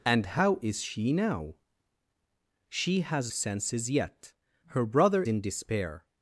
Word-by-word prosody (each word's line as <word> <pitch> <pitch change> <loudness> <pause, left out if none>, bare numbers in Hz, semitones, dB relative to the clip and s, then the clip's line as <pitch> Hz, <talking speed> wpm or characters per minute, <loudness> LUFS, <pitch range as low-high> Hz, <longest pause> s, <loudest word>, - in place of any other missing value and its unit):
"And 120 -3 +5
how 185 - +3
is 110 -2 -2
she 115 +5 -1
now?" 120 - -1 1.1
"She 185 +1 +1
has 145 -8 -2
senses 115 +3 -2
yet; 145 0 -2 0.3
her 125 -2 0
brother 195 - +5
in 110 -1 +1
despair." 100 -4 -4
115 Hz, 125 wpm, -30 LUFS, 105-160 Hz, 1.1 s, And